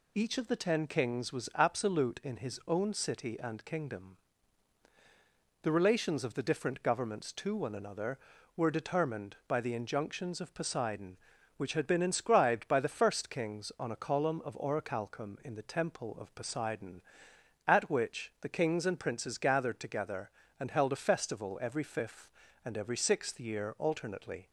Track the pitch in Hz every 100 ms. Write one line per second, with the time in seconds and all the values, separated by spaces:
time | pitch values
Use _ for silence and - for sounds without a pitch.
0 | _ 202 226 - 226 160 180 156 156 165
1 | 123 120 120 131 - - 165 - 208 170
2 | 127 - 143 110 127 - - 165 208 202
3 | - 120 123 107 120 110 - 160 147 101
4 | 95 92 _ _ _ _ _ _ _ _
5 | - _ _ _ _ _ 165 160 190 233
6 | - 143 117 - 127 156 139 131 - 117
7 | 117 107 - - 196 214 135 104 101 101
8 | 107 135 - - _ - 160 156 - 180
9 | 156 107 101 - _ 123 120 117 120 143
10 | 151 - 180 175 175 - 165 151 117 104
11 | 95 92 _ _ _ _ 139 160 139 175
12 | 180 175 - 220 127 117 - 139 143 -
13 | 220 - - 143 107 104 101 - 123 107
14 | - 143 156 160 147 110 143 151 - 120
15 | 101 - 104 101 - 110 - 170 165 -
16 | 113 117 107 - - 131 110 107 95 90
17 | _ - - - _ _ - 190 202 139
18 | 113 - - _ 139 - 160 170 170 170
19 | 151 117 135 113 143 135 123 110 113 110
20 | 98 95 101 _ _ _ 127 156 135 135
21 | - 190 - 110 101 95 117 147 143 -
22 | 113 - - _ - _ 123 107 104 120
23 | - 208 - - 117 107 104 - 156 156
24 | 120 95 - 90 -